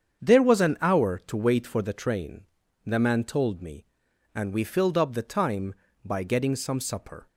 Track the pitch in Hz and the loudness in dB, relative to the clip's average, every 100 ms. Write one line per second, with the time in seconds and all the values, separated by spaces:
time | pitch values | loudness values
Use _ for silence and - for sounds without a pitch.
0 | _ _ 131 254 254 214 170 143 170 185 | _ _ 6 6 8 4 4 2 2 2
1 | 104 87 - 110 117 123 120 113 101 98 | 2 -2 -6 0 2 2 0 -4 -4 -4
2 | 127 107 78 80 - _ _ _ - 113 | -4 -4 -6 -14 -20 _ _ _ -4 0
3 | 117 117 117 147 127 90 87 73 _ _ | 2 2 0 -2 -2 -2 -10 -14 _ _
4 | _ _ _ 107 101 104 107 180 190 170 | _ _ _ -6 -4 -2 -2 0 0 0
5 | 151 117 - 202 170 101 98 - _ _ | 0 -2 -6 -2 -2 -2 -6 -10 _ _
6 | - 98 92 123 135 131 - 131 - 104 | -6 -4 0 -2 0 -4 -4 -6 -6 -8
7 | - - - | -10 -20 -20